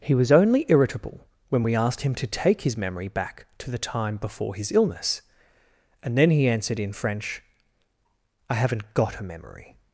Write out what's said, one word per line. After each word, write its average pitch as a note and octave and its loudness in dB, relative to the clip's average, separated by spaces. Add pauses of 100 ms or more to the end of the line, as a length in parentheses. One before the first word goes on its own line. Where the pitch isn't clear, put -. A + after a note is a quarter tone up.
He C#3+ 2
was B2 4
only A3 6
irritable - 2 (220)
when B2 2
we A2+ 2
asked A2+ 0
him C3+ -2
to A#2 -6
take - 0
his A#2 -2
memory F#2 -6
back - -6 (120)
to - -10
the A#2+ -6
time G#2+ -4
before G#2 -6
his G#2 -8
illness; G#3 0 (840)
and A#2+ -2
then D#3+ 6
he C#3+ 4
answered A2+ -2
in G2+ -4
French, - -6 (1040)
"I A#2+ -4
haven't A2+ -2
got A2 -2
a G#2+ -10
memory." D#2+ -16 (180)